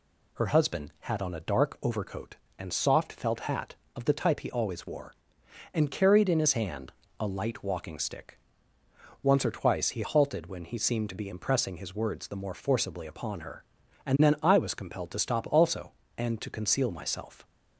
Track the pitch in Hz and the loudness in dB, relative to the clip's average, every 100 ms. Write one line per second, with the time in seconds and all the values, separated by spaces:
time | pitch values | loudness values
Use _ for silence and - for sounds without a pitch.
0 | _ _ _ - 107 156 151 80 76 _ | _ _ _ -4 4 4 4 -4 -6 _
1 | - 110 92 82 82 101 147 - 123 110 | -6 -2 -2 -4 0 2 2 2 -2 -2
2 | 92 - - - _ - 95 - 139 139 | -4 -8 -12 -20 _ -12 -8 -2 4 2
3 | - - 117 113 - 139 - - _ - | 2 -4 -2 -2 -2 -4 -6 -18 _ -4
4 | 120 143 180 147 - 123 107 87 - 73 | -2 2 0 0 -2 -2 -2 -4 -8 -10
5 | 67 _ _ _ _ - - 165 147 - | -10 _ _ _ _ -20 -6 0 0 4
6 | 190 208 190 160 156 117 98 71 67 _ | 6 8 6 4 2 0 -2 -4 -10 _
7 | _ _ 107 98 110 113 98 90 - 78 | _ _ -2 0 -4 -4 -4 -4 -4 -6
8 | - - - _ _ _ _ _ _ _ | -6 -8 -14 _ _ _ _ _ _ _
9 | - - 135 139 117 - 127 87 - 117 | -20 -2 2 4 2 2 2 2 0 -4
10 | 104 151 139 90 85 90 85 113 - 117 | 2 4 4 0 -6 -10 -6 -4 0 0
11 | 107 98 98 87 - 131 - 87 92 95 | -2 -4 -6 -6 0 0 0 -6 -8 -2
12 | 110 80 - 98 95 90 - 127 - 85 | -2 -2 -8 -6 -6 -4 0 0 0 -6
13 | 78 - 113 95 78 - _ _ _ _ | -10 -6 -6 -4 -8 -12 _ _ _ _
14 | - 139 151 147 160 196 101 - 92 - | 0 4 6 4 4 4 2 -6 -8 -8
15 | 90 107 - 117 - 151 165 - - _ | -6 -4 0 -2 2 4 4 0 -10 _
16 | _ - 120 113 - - 107 - 127 80 | _ -6 -4 -4 -6 -4 -2 0 0 -2
17 | - - - - - _ _ | -6 -8 -10 -18 -20 _ _